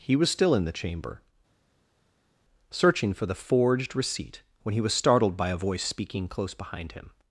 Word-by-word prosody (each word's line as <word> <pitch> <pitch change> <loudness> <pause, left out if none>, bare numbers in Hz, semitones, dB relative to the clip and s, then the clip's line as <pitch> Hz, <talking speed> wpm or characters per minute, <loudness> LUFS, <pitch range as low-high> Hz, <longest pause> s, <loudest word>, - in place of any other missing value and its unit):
He 130 - +2
was 170 +4 +4
still 180 -5 +4
in 90 - 0
the 80 - -4
chamber, 85 -2 -8 1.5
searching 175 - +3
for 95 - -5
the 95 - -4
forged 125 +5 +1
receipt, 130 -2 -4 0.2
when 110 -1 -4
he - - +1
was 110 -1 +1
startled 110 -7 +4
by 90 0 -1
a 90 - -2
voice 95 0 -3
speaking 95 -2 -5
close 95 0 -6
behind 85 -2 -11
him. - - -17
100 Hz, 180 wpm, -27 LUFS, 90-125 Hz, 1.5 s, was